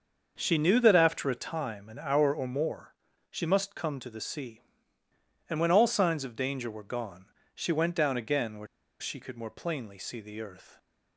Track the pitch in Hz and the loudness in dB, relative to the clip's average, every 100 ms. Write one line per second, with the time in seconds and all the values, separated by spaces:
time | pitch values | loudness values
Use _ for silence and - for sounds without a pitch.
0 | _ _ _ - - 160 156 233 226 180 | _ _ _ -10 0 2 4 6 8 8
1 | 165 - 143 120 - 165 131 104 104 117 | 6 2 -4 -4 -6 -6 -6 -8 -12 -10
2 | 156 143 143 156 127 131 156 95 - _ | 0 4 4 2 -2 -2 -2 -4 -12 _
3 | _ _ _ - 160 190 - - 156 139 | _ _ _ -6 0 0 0 -4 -4 -4
4 | 120 107 - - 127 110 _ _ _ _ | -8 -10 -8 -8 -10 -14 _ _ _ _
5 | _ _ _ _ _ 156 170 185 233 - | _ _ _ _ _ 0 4 6 6 4
6 | 180 156 131 113 135 139 120 107 101 123 | 2 2 -6 -4 -4 -2 -6 -8 -6 -6
7 | 110 90 95 _ _ - - 151 170 175 | -6 -12 -20 _ _ -8 -2 0 0 2
8 | 147 123 110 147 113 107 104 _ _ _ | 0 0 0 0 0 -6 -14 _ _ _
9 | - 135 - 117 113 - 170 151 110 98 | -10 -10 -12 -8 -10 -6 -6 -6 -8 -12
10 | - 120 104 104 107 90 - - _ _ | -10 -10 -8 -8 -10 -12 -20 -20 _ _
11 | _ | _